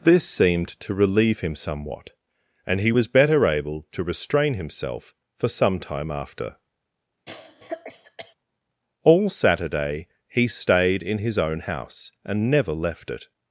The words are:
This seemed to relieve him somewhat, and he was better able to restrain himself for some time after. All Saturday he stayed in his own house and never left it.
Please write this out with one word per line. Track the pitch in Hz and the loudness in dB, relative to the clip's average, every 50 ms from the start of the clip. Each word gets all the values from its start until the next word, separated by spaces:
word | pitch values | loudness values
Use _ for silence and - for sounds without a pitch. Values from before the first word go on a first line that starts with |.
| - | 8
This | 165 175 180 - | 6 6 6 4
seemed | - - - 98 90 87 85 87 - - _ | -2 2 4 4 4 4 2 0 -4 -8 _
to | - - 101 | -8 -6 2
relieve | 95 101 98 95 107 113 113 107 - | 2 2 4 4 4 4 4 2 0
him | - 82 78 | -2 -6 -4
somewhat, | - - 85 76 73 73 73 - - - - _ _ _ _ _ _ _ _ _ _ _ | -6 -6 -6 -6 -6 -6 -8 -10 -12 -14 -20 _ _ _ _ _ _ _ _ _ _ _
and | - 95 98 | -2 -2 0
he | 104 113 | 2 2
was | 117 123 117 - | 2 2 0 4
better | - 131 143 147 156 147 113 | 4 4 4 6 4 2 4
able | 85 76 76 71 73 76 78 - _ | 2 2 0 -2 -4 -8 -8 -10 _
to | - - 87 | -8 -6 -4
restrain | 85 85 - - - - 143 147 151 127 | -4 -6 -6 -4 -2 0 0 0 0 -2
himself | 95 82 73 - - - 65 60 57 - - _ _ _ _ _ | -4 -6 -8 -8 -8 -8 -8 -8 -10 -12 -18 _ _ _ _ _
for | _ - 117 | _ -4 -4
some | - - 131 104 95 | 0 2 2 2 2
time | 87 - - 78 69 76 78 | -2 -6 -8 -8 -6 -6 -6
after. | 76 71 67 - - - 58 55 - _ _ _ _ _ _ _ _ _ _ _ _ _ _ - - - - - _ _ - - 330 330 _ - - _ _ _ _ - - _ _ _ _ _ _ _ _ _ _ _ _ _ _ _ _ | -6 -6 -8 -10 -10 -10 -10 -10 -10 _ _ _ _ _ _ _ _ _ _ _ _ _ _ -18 -18 -18 -20 -20 _ _ -14 -14 -14 -14 _ -20 -20 _ _ _ _ -20 -20 _ _ _ _ _ _ _ _ _ _ _ _ _ _ _ _
All | 156 165 185 214 196 | 6 6 6 4 -2
Saturday | - - - 101 87 80 87 76 78 76 73 73 73 76 90 _ _ _ _ _ | -2 2 2 2 2 2 -2 -4 -4 -4 -4 -4 -6 -8 -10 _ _ _ _ _
he | - 123 123 117 | 0 0 0 0
stayed | - - - - 95 90 92 92 95 95 | -2 -4 2 2 4 4 4 2 0 0
in | 87 90 107 104 | -2 -4 -4 -4
his | 101 117 104 101 | -4 -2 0 0
own | 82 78 80 82 | 0 0 -2 -6
house | - - - 67 55 - - - - - _ _ _ | -6 -6 -8 -8 -8 -12 -14 -16 -16 -18 _ _ _
and | - 101 104 107 120 | -6 -2 -2 0 2
never | 143 147 117 87 | 2 0 0 -2
left | 78 80 85 85 78 - - - | -4 -4 -4 -4 -6 -6 -10 -12
it. | 62 58 - _ _ _ _ _ | -12 -12 -12 _ _ _ _ _